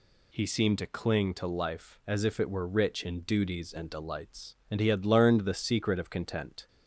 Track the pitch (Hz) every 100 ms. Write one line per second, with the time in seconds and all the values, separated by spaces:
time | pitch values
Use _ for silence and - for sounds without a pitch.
0 | _ _ _ - 101 - 107 101 95 -
1 | 113 110 98 87 90 87 85 80 - -
2 | - 101 107 - 107 95 90 104 101 -
3 | 92 87 - 107 95 87 80 - 82 78
4 | 80 73 - - - _ _ 107 110 101
5 | 104 110 117 117 95 92 - 117 107 90
6 | 85 90 85 80 67 - - _